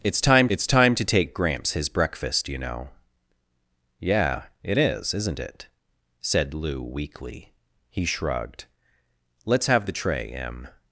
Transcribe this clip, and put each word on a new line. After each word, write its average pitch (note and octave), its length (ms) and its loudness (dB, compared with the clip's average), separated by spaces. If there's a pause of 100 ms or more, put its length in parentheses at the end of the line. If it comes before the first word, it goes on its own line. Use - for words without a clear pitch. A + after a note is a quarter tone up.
"It's G2+ 180 0
time B2+ 280 6
it's - 180 0
time B2+ 280 6
to A2+ 100 0
take F2+ 280 2
Gramps D#2 400 -2
his D2 160 -2
breakfast, - 580 -2
you C#2 100 -6
know." A#1+ 320 -8 (1080)
"Yeah, F2 440 0 (200)
it G#2 140 0
is, - 360 0
isn't F#2+ 260 -4
it?" - 280 -12 (540)
said C#2+ 320 0
Lou D2+ 280 -4
weakly. - 720 -10 (360)
He F2+ 160 -2
shrugged. B1+ 600 -4 (800)
"Let's B2 220 0
have A#2+ 180 2
the G2 60 -4
tray, B1+ 380 -2
Em." B1 380 -8 (240)